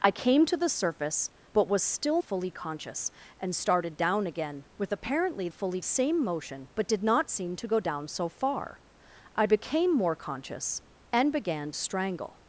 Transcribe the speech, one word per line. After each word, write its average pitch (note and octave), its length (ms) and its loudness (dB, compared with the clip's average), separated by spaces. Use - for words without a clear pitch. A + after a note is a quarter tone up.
I G3+ 60 6
came C4+ 380 4
to F4 100 0
the D#4+ 120 0
surface, - 600 -2
but G3+ 140 4
was F#3+ 160 2
still D#4+ 400 0
fully F#3 300 -4
conscious, - 600 -8
and F3+ 160 -4
started E3+ 420 0
down F#3+ 300 2
again D3 380 -6
with G3+ 140 -2
apparently A#3 580 -2
fully F#3 320 -4
same C#4+ 420 2
motion D3 500 -4
but G#3+ 140 0
did G3+ 140 0
not A3 280 2
seem F3+ 260 -4
to G#3+ 120 -8
go A3 100 4
down D3+ 300 -2
so E3+ 220 -4
far. - 500 -4
I G#3+ 80 4
became D#4 500 4
more F3+ 220 4
conscious, - 640 -8
and C4 180 4
began D#3+ 420 -2
strangle. - 640 -4